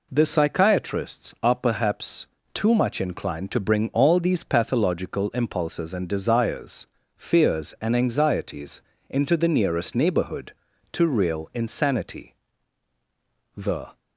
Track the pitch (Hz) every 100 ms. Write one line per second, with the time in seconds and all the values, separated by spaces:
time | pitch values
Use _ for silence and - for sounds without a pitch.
0 | _ 135 156 - 147 - 202 175 - 87
1 | 73 - - - 117 123 123 110 110 -
2 | - - - _ _ - 214 226 113 -
3 | 90 87 98 80 95 120 98 107 110 -
4 | 139 175 175 180 - 127 113 123 98 87
5 | 90 101 101 123 120 95 82 - 82 90
6 | 90 101 95 117 104 69 - - - _
7 | _ _ - 170 131 80 78 - 113 120
8 | 123 117 151 95 - 73 71 - _ _
9 | _ 135 143 165 170 143 95 85 - 120
10 | 165 147 78 76 - - _ _ _ -
11 | 170 120 87 80 80 120 117 - 143 123
12 | 90 76 - _ _ _ _ _ _ _
13 | _ _ _ _ _ - 98 82 65 _
14 | _